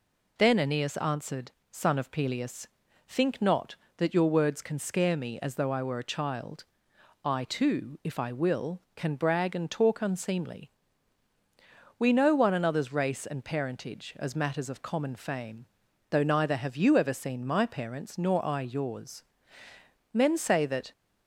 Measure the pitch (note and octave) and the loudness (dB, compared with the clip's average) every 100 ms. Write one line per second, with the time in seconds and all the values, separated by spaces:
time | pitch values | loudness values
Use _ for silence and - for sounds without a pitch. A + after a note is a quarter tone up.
0 | _ _ _ - A3 A#3 C#3 D3 C#3+ - | _ _ _ 4 4 6 2 0 -2 -2
1 | D#3 D3+ - C3 A#2+ _ _ - E3+ C#3 | -2 -2 -4 -8 -10 _ _ -2 2 2
2 | B2+ - C3+ B2 B2 - - _ _ _ | -2 -2 -2 -2 -6 -10 -18 _ _ _
3 | _ - C4+ - G3 D3 - - _ _ | _ 0 0 2 2 2 0 -18 _ _
4 | E3+ F3+ D#3+ D#3 D3+ C#3+ - D3 - F#3 | 2 4 4 4 2 -2 -8 -6 -4 0
5 | F3+ E3 A#2+ A2+ C3+ B2+ C#3 C3 C3 B2 | 2 0 -4 -6 -6 -2 -2 0 -2 -4
6 | - - D3 B2 - - - _ _ _ | -6 -4 -4 -4 -8 -14 -20 _ _ _
7 | _ _ C#3+ C3 B2+ - C#4+ F#3 A#2 - | _ _ -2 -2 -4 0 0 0 -4 -8
8 | E3 - B2 B2 F3 C3+ D3+ F3+ _ - | -6 -4 -6 0 0 0 -2 -8 _ -6
9 | E3 C#3+ D#3+ E3 F#3 F3+ E3 - A3+ A3 | -4 0 2 2 0 -2 -6 2 2 4
10 | G#3 F#3 - F#3 D3+ - - _ _ _ | -2 -2 -2 -4 -4 -12 -18 _ _ _
11 | _ _ _ _ _ _ - - - _ | _ _ _ _ _ _ -20 -20 -20 _
12 | A#3+ B3 C#4+ D4 A3 F3+ E3+ D#3 B2+ C#3+ | 4 6 6 6 4 4 2 2 0 0
13 | C3+ C3 - C#3+ - D#3+ C3+ B2+ - - | 0 -2 -6 -8 -4 -4 -4 -6 -10 -12
14 | - - C#3 D3 D3 C#3 C3 C3 - E3+ | -14 -8 -6 -2 -2 -2 -6 -8 -6 -4
15 | C#3+ B2 - C3+ A2+ A2 A#2+ _ _ _ | -4 -6 -8 -8 -8 -14 -20 _ _ _
16 | _ D3+ D3 D3+ D#3 C3+ C3+ B2+ A3 D4 | _ 2 4 4 2 0 -2 2 4 6
17 | C#3 C3 - B2+ B2+ E3+ A#3 - A#2 B2+ | 4 -2 -6 -6 -2 0 0 -4 -8 -8
18 | G3+ - F3+ F3+ D3+ C#3+ B2+ C3+ C3+ G#2+ | -10 -2 0 0 0 -4 -4 -4 -4 -6
19 | A2+ - _ _ _ - - - _ _ | -12 -18 _ _ _ -20 -20 -20 _ _
20 | _ A3 C#4 D#4+ - F3 D3 C3 - _ | _ 0 2 2 2 2 2 -2 -6 _
21 | _ _ | _ _